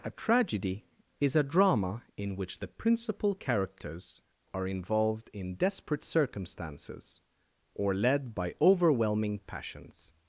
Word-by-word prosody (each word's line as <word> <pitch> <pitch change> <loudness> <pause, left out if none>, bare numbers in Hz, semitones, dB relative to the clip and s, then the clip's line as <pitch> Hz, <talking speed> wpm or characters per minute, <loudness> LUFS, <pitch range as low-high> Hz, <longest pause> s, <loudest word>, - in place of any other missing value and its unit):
A - - -4
tragedy 110 - +1 0.3
is 140 -1 +3
a 155 - +6
drama 130 - +3 0.2
in 100 -1 -4
which 95 -1 -5
the - - -7
principal 225 -3 0
characters 95 - -4 0.3
are 95 -1 -2
involved 110 +4 -1
in 90 -3 -6
desperate 160 - 0
circumstances 95 - -2 0.5
or 100 -1 0
led 125 +3 +1
by 90 -2 -3
overwhelming 115 - +4
passions. 85 0 -10
110 Hz, 115 wpm, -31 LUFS, 95-150 Hz, 0.5 s, a